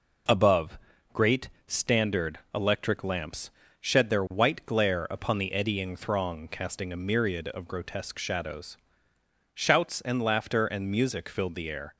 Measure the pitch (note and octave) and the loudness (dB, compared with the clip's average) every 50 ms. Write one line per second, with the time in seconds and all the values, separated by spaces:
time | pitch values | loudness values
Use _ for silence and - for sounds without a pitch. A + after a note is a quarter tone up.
0 | _ _ _ _ _ - A#2+ F#2+ G#2+ G2+ F#2+ E2+ D#2+ D2+ - - - _ _ _ | _ _ _ _ _ 2 4 8 8 8 8 6 2 -2 -10 -18 -20 _ _ _
1 | _ _ _ - A2 A2 B2+ C3 - - - _ _ - - - - - A#2+ A2+ | _ _ _ 2 4 4 4 2 -2 -10 -18 _ _ -6 -4 -4 2 2 2 2
2 | A2 G#2 G2+ F#2 E2 D#2+ D#2 - _ _ - G#2+ G2+ G2+ G#2 - - - G#2 - | 2 2 0 0 -2 -2 -6 -10 _ _ -4 0 2 2 2 2 2 -2 -2 0
3 | - F#2+ F#2 F2 D#2 D2+ - - - - _ _ _ _ _ _ - - - C3+ | -2 -4 -2 -2 -4 -6 -8 -10 -10 -12 _ _ _ _ _ _ -6 2 4 4
4 | A#2+ G#2+ A2 G2+ F#2+ F#2 F#2 G2 A2+ C3 A2+ - _ - A2+ A2 G#2+ G2 F#2 F2 | 4 4 2 0 0 -2 2 2 2 2 2 -4 _ -2 2 2 2 2 2 0
5 | D#2+ - - - - - A2+ G2+ F#2+ - - G2 G#2 A2 G#2 G2 F#2+ F#2 F2+ - | -2 -6 -6 -4 -2 -2 0 0 -2 -2 -2 -2 0 0 -2 -2 -4 -6 -8 -8
6 | - - G#2+ G2 F#2 F2+ E2+ D#2 D#2+ E2 - - F#2+ F2+ - - G2 F2+ F2 F2+ | -4 -2 0 0 0 -2 -4 -6 -10 -12 -8 -6 -6 -6 -4 -6 -6 -6 -6 -4
7 | F2+ G2 G#2+ A#2 A#2 G2+ F2+ E2+ D#2 - - G2 F2 - - F2+ E2+ - - G2+ | -2 0 0 2 2 0 -2 -4 -6 -6 -8 -8 -8 -8 -8 -8 -8 -6 -8 -8
8 | - - - - - - F#2+ F2 D#2+ D#2 D2 D2+ D2+ - - _ _ _ _ _ | -8 -8 -10 -8 -6 -4 -4 -4 -4 -6 -8 -10 -12 -14 -18 _ _ _ _ _
9 | _ _ _ _ _ _ _ _ _ _ _ - - - D3 E3 F3 - - - | _ _ _ _ _ _ _ _ _ _ _ -4 4 4 4 4 4 0 -6 -6
10 | - B2 B2 B2+ A2+ A2 G#2+ A2 - - - A2+ A2 - G#2 G2+ G2 G2 G2+ A2 | -4 -2 -2 0 2 2 2 2 0 0 2 2 2 2 0 -4 -2 0 2 2
11 | C3 C3 A2+ G2 - - - - F#2+ F2+ D#2+ F2+ E2 D#2 D2+ C#2+ C#2 - _ | 0 0 -2 -6 -8 -6 -4 -2 -2 -2 -4 -6 -6 -6 -6 -8 -8 -10 _